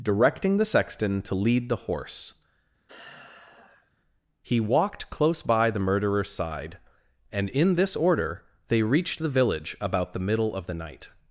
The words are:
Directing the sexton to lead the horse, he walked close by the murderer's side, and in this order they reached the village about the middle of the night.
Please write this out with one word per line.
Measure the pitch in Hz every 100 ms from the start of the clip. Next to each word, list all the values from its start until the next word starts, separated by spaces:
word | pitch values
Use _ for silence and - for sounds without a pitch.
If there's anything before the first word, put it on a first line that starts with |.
Directing | 107 101 127 - 190 196
the |
sexton | - 113 - - 104 98
to | -
lead | 95 107 123 120
the | 117
horse, | - 78 - - - - _ _ _ _ _ - - - - - - - - _ _ _ _ _ _ _
he | - 120
walked | 107 135 202 - -
close | - 151 170
by | - 113 117
the | 101
murderer's | 95 101 101 101 95
side, | - 82 76 80 - _ _ _ _ _
and | 101 98
in | 131 180
this | 175 190 -
order | 170 139 80 87 _ _ _
they | 113
reached | 110 147 180 -
the | 156
village | 131 120 78 - -
about | 98 92 90
the | 95
middle | 95 110 110
of | 95 90
the |
night. | 85 80 65 - - _